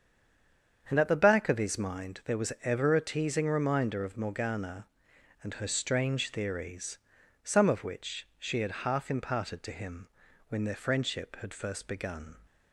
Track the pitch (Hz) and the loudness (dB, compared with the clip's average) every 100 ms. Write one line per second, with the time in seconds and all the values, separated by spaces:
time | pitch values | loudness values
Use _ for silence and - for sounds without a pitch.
0 | _ _ _ _ _ _ _ _ - 143 | _ _ _ _ _ _ _ _ 0 2
1 | 156 156 202 214 - 113 104 - 98 92 | 4 8 8 8 4 2 2 0 -2 -4
2 | 95 95 - 113 110 - 123 120 143 156 | -8 -8 -2 0 -2 -2 0 2 4 4
3 | 156 151 156 147 156 151 143 139 120 104 | 2 -2 0 0 2 2 2 2 2 0
4 | 98 107 107 101 117 110 92 92 - _ | -4 -4 -4 -2 -2 -2 -4 -8 -14 _
5 | _ - - _ 104 - 101 - - 131 | _ -20 -20 _ -10 -6 -4 -4 0 0
6 | 131 135 - 113 101 90 85 90 - - | 2 0 -2 -2 -2 -2 -6 -10 -12 -12
7 | _ _ _ _ - 208 196 113 98 90 | _ _ _ _ 2 4 4 2 -2 -8
8 | - - - _ - 123 104 - 127 135 | -8 -10 -14 _ -4 0 -2 -2 -2 -2
9 | - 131 - 123 101 87 - 90 98 87 | 0 -4 0 -2 -2 -8 -10 -8 -8 -10
10 | 92 _ - - _ 110 107 101 - 131 | -14 _ -20 -20 _ -2 -2 -2 0 0
11 | 127 - 90 - 90 - 101 98 - 98 | 0 -4 -8 -10 -12 -6 -6 -6 -8 -6
12 | 98 82 80 80 - _ _ | -6 -6 -12 -16 -20 _ _